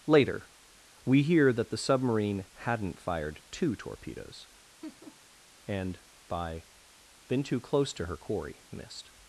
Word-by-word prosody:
Later, 150 -5 +6 0.6
we 135 +3 +7
hear 150 -4 +7
that 115 -1 -1
the 110 - -4
submarine 110 -7 +2
hadn't 110 -7 -3
fired 75 -4 -5
two - - 0
torpedoes, - - -13 1.2
and 95 -3 -4 0.3
by 85 -2 -6 0.6
been 130 +3 +1
too 140 -2 -1
close 140 +1 +1
to 85 - -6
her 85 -2 -7
quarry, - - -6
missed. - - -13
110 Hz, 125 wpm, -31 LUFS, 90-135 Hz, 1.2 s, we